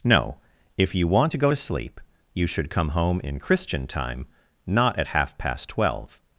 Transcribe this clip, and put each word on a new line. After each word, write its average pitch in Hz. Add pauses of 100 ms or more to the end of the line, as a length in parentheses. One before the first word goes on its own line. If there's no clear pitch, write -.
No; 73 (400)
if 95
you 87
want 120
to 156
go 143
to 147
sleep, 62 (340)
you 87
should 80
come 80
home 85
in 69
Christian 76
time, 65 (400)
not 117
at 73
half -
past -
twelve. 64 (200)